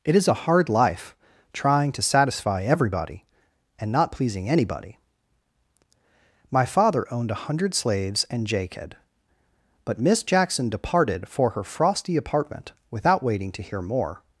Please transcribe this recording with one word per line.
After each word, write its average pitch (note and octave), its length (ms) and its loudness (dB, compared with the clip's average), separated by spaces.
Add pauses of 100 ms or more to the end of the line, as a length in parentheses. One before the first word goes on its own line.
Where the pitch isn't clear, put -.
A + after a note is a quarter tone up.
It D3+ 120 2
is F#3+ 120 6
a D3+ 60 4
hard E3+ 360 2
life, A2 460 2 (380)
trying C#3+ 380 2
to C3 100 -8
satisfy A2+ 640 2
everybody F#2+ 640 0 (520)
and G#2+ 140 -6
not D3 200 2
pleasing G2+ 380 -4
anybody. G#2+ 500 -2 (1500)
My C3 160 4
father F#3 480 2
owned A#2+ 180 -4
a - 140 -6
hundred F3+ 280 -2
slaves G2 560 -2
and A2+ 180 -4
jacob" G2 480 -6 (920)
But A2 140 -2
Miss F#3 240 2
Jackson F3+ 460 0
departed G#2+ 580 -2
for B2 240 0
her G#2 120 -6
frosty F3 540 -2
apartment - 560 -4 (160)
without E3 340 2
waiting G2 300 -2
to - 80 -12
hear G2 200 -8
more. F2+ 420 -6 (160)